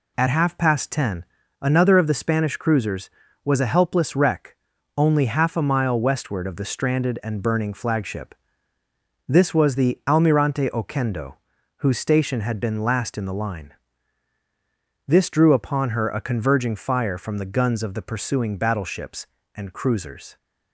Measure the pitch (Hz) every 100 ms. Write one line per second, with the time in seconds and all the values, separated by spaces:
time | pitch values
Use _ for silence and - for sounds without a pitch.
0 | _ - 131 151 170 - 165 151 - -
1 | 123 87 - _ _ _ 139 156 180 185
2 | 156 147 - 160 160 - - 151 107 95
3 | - _ _ _ 143 139 123 170 180 180
4 | 160 135 139 92 - _ _ _ _ -
5 | 156 151 123 117 165 170 143 135 131 120
6 | 123 135 - 98 92 87 98 - 131 127
7 | 127 117 107 107 113 113 104 101 120 113
8 | 98 80 65 - _ _ _ _ _ _
9 | _ _ - 143 185 160 147 127 127 -
10 | - 156 165 147 147 143 135 117 - 143
11 | 117 92 67 - _ _ _ _ 139 123
12 | - 156 151 123 107 110 113 107 110 127
13 | 117 - 95 95 107 85 71 _ _ _
14 | _ _ _ _ _ _ _ _ _ _
15 | - 170 180 156 160 131 - 139 135 113
16 | 110 107 - 120 120 139 120 107 - 127
17 | 113 90 - 104 98 113 123 113 107 101
18 | - 110 - 135 113 98 113 110 92 -
19 | 69 - - _ _ - 98 - 135 110
20 | 78 67 - - _ _ _